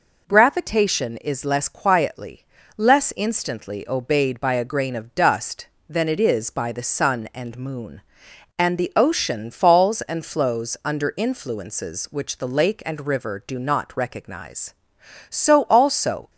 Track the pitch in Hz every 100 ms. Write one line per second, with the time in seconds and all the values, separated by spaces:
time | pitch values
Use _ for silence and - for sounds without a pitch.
0 | _ _ _ 202 247 - - 220 208 -
1 | 120 117 147 131 143 139 - - 202 180
2 | 147 - 101 64 _ _ _ - 220 277
3 | - - 208 220 - 117 - 104 - 131
4 | 123 147 135 123 135 127 120 143 135 120
5 | 117 - 165 107 - - - _ _ 160
6 | 160 160 214 120 110 - 120 117 - -
7 | 151 120 110 - 120 117 131 131 104 76
8 | _ _ - - _ - 175 175 180 -
9 | 285 330 - 113 113 - 180 175 190 220
10 | - 165 151 160 135 117 117 - 143 151
11 | 143 - 233 262 - 107 92 - 90 85
12 | - 147 135 - 127 139 175 220 - 151
13 | 139 135 113 98 - 127 131 147 - -
14 | 120 107 - 90 78 - - _ _ _
15 | - - - - - 294 240 226 277 -
16 | 135 95 -